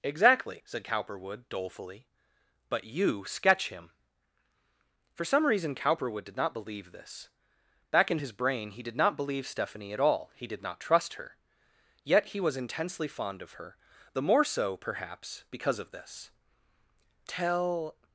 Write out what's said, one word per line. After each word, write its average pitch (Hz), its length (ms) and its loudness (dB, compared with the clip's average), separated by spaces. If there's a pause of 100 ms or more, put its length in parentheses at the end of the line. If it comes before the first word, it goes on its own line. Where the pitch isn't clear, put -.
"Exactly," 196 600 4
said 113 180 -6
Cowperwood, 104 640 -4
dolefully; 95 600 -6 (640)
"but 113 160 -2
you 117 400 0
sketch - 440 2
him." 87 220 -12 (1200)
For 170 120 -6
some 302 200 4
reason 185 300 2
Cowperwood 120 480 0
did 98 140 -10
not 139 160 0
believe 104 380 -8
this. - 380 -16 (640)
Back 185 180 4
in 165 100 2
his 139 140 -6
brain 120 380 0
he 107 120 -12
did 113 140 -6
not 160 200 4
believe 139 300 -4
Stephanie 104 460 -4
at 107 80 -6
all, 135 340 2
he 120 120 -12
did 107 160 -8
not 92 180 -8
trust - 340 4
her. - 220 -14 (680)
Yet 190 240 4
he 202 140 -6
was 156 160 2
intensely 156 520 -4
fond 98 340 -6
of 87 120 -14
her, 85 220 -14 (380)
the 135 80 2
more 196 220 6
so, 101 320 0
perhaps, - 760 -10
because 127 260 -2
of 98 120 -10
this. - 400 -14 (960)
"Tell 175 720 0 (160)